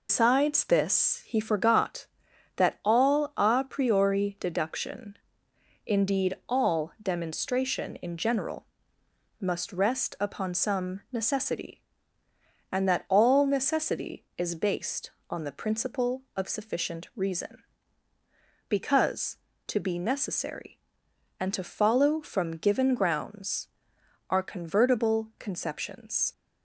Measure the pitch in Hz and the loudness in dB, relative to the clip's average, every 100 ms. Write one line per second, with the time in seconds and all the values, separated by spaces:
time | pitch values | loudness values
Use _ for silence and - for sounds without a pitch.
0 | - - 233 262 294 - - 165 151 - | 0 2 4 4 2 0 2 2 4 2
1 | - - - 220 214 208 226 214 - - | 2 -2 -2 -2 0 2 4 4 2 -8
2 | - _ _ _ _ - 180 - 208 233 | -16 _ _ _ _ 2 2 2 2 4
3 | 269 294 294 - 202 247 269 - 254 196 | 4 2 0 0 2 2 -2 -2 2 4
4 | 196 196 202 196 180 170 156 - - - | 2 2 -2 -2 -4 -2 -4 -6 -8 -8
5 | 202 - _ _ _ _ _ _ - 202 | -12 -18 _ _ _ _ _ _ -2 2
6 | 196 196 185 - - 262 226 165 156 _ | 2 2 0 -2 -2 2 2 2 -2 _
7 | 202 175 165 - - 254 262 - 135 - | -4 -2 -2 -4 -2 0 0 -4 -6 -8
8 | 175 170 220 233 113 - _ _ _ _ | -8 -2 0 0 -2 -8 _ _ _ _
9 | _ _ _ _ 185 170 - 180 202 262 | _ _ _ _ -2 -2 -4 0 0 0
10 | - - 202 - 185 175 - 196 185 185 | -4 -4 -6 -4 -4 -2 0 0 -2 -8
11 | _ 226 214 269 - - - - _ _ | _ -4 0 0 0 -2 -6 -16 _ _
12 | _ _ _ _ _ _ _ 190 190 175 | _ _ _ _ _ _ _ 0 2 0
13 | - 202 233 277 285 269 - 320 - - | 4 4 6 6 4 2 0 0 0 -2
14 | - - _ - 175 170 208 175 - - | -4 -10 _ -4 -4 0 -2 -2 -4 -6
15 | - _ _ 170 147 - 214 220 247 247 | -8 _ _ -6 -6 -4 -2 0 -2 -2
16 | 247 262 _ - 190 - - 175 - 165 | -2 -4 _ -8 -4 -6 -4 -6 -6 -8
17 | - - 196 175 - - _ _ _ _ | -10 -4 -2 -2 -6 -14 _ _ _ _
18 | _ _ _ _ _ _ _ 196 - 269 | _ _ _ _ _ _ _ -2 2 2
19 | 165 - - - _ _ - 208 180 175 | 2 0 -6 -6 _ _ -6 -4 -2 -2
20 | 185 269 - - - - - _ _ _ | -2 -2 -2 -2 -4 -8 -14 _ _ _
21 | _ _ _ _ 185 196 180 - 214 247 | _ _ _ _ -4 -2 -6 2 4 6
22 | 285 311 - 202 165 165 202 208 262 247 | 4 2 -2 -4 -2 0 0 2 2 2
23 | 185 151 - - 196 - - _ _ _ | 2 0 -4 -10 -6 -6 -8 _ _ _
24 | _ _ _ 185 185 180 170 196 247 233 | _ _ _ -2 -2 -8 0 2 4 2
25 | 226 220 220 _ - 175 160 - - - | 2 0 -2 _ -6 -2 -2 -4 -10 -10
26 | - - - _ _ _ | -6 -4 -4 _ _ _